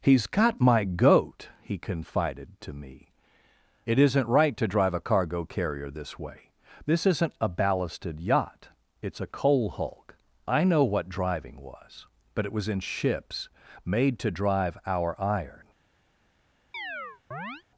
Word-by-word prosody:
"He's 130 -5 +6
got 220 - +2
my 120 -4 +6
goat," 90 -3 +4
he - - -6
confided 80 -1 -5
to - - -11
me. 70 -2 -16 0.7
"It 115 +3 +2
isn't 140 -2 +5
right 140 +1 +4
to 110 - 0
drive 95 -2 +2
a 90 - -3
cargo 85 -2 0
carrier 75 -6 -5
this 75 0 -11
way. - - -13 0.4
This 165 +4 +2
isn't 170 -4 +2
a 110 - +1
ballasted 90 -4 -2
yacht. 85 - -1 0.3
It's - - -7
a - - -5
coal 135 -6 +2
hulk. - - -9 0.3
I - - +2
know 165 -6 +5
what 100 -6 -1
driving 90 -6 -4
was, 65 -1 -17 0.3
but 105 - -2
it 100 - -6
was 105 -1 -3
in 100 -3 -1
ships 95 - -3 0.4
made 120 +7 +1
to 110 - -1
drive. 95 -1 -1
Our 90 -1 -2
iron 95 -7 -3
100 Hz, 140 wpm, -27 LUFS, 85-125 Hz, 0.7 s, He's